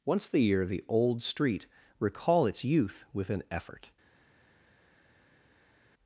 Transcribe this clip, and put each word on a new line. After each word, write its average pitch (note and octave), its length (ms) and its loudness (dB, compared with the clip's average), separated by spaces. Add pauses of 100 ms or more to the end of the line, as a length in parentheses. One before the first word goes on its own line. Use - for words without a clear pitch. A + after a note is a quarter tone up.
Once F#3 240 -2
the D#3 140 2
year G2 240 4
the F#2 220 -4
old A#2 340 2
street A#2 460 -2 (320)
recall D3 480 2
its - 160 -4
youth B2+ 500 0
with G2 160 -4
an G2+ 220 -4
effort. - 400 -10 (2250)